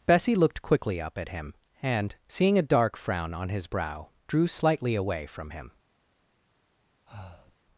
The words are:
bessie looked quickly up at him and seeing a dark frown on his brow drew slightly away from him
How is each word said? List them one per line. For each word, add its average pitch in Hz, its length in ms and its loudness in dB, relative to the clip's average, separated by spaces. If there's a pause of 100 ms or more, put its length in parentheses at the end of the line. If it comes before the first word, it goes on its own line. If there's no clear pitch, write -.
bessie 180 300 4
looked 165 260 2
quickly 107 380 0
up 78 180 -8
at 87 120 -6
him 76 240 -10 (280)
and 110 340 -2 (120)
seeing 196 300 2
a 180 60 4
dark 120 340 4
frown 85 360 -4
on 92 160 -4
his 95 180 -4
brow 76 440 -6 (180)
drew 165 200 0
slightly 147 480 0
away 95 320 -4
from 78 240 -12
him 71 240 -14 (2000)